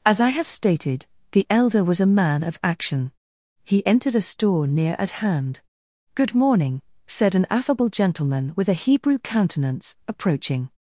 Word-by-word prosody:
As 215 Hz, 0 st, +5 dB
I 240 Hz, +1 st, +5 dB
have 320 Hz, +5 st, -2 dB
stated, 150 Hz, -, 0 dB, 0.3 s
the 195 Hz, -1 st, +4 dB
elder 225 Hz, -1 st, +3 dB
was 180 Hz, +1 st, +1 dB
a 195 Hz, +1 st, +4 dB
man 155 Hz, -7 st, +2 dB
of 165 Hz, 0 st, -6 dB
action. 140 Hz, -6 st, -1 dB, 0.5 s
He 200 Hz, 0 st, 0 dB
entered 245 Hz, +5 st, +2 dB
a 230 Hz, -, +3 dB
store 185 Hz, -4 st, +1 dB
near 160 Hz, +4 st, 0 dB
at 195 Hz, 0 st, -5 dB
hand. 145 Hz, -11 st, -2 dB, 0.6 s
"Good 270 Hz, -2 st, 0 dB
morning," 200 Hz, -, +2 dB, 0.2 s
said 200 Hz, -4 st, +2 dB
an 185 Hz, 0 st, +3 dB
affable 250 Hz, +1 st, +1 dB
gentleman 150 Hz, -9 st, -1 dB
with 195 Hz, +1 st, -1 dB
a 190 Hz, -5 st, 0 dB
Hebrew 280 Hz, +1 st, +2 dB
countenance, 165 Hz, -, -2 dB
approaching. 140 Hz, -, -3 dB
195 Hz, 160 wpm, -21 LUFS, 150-225 Hz, 0.6 s, As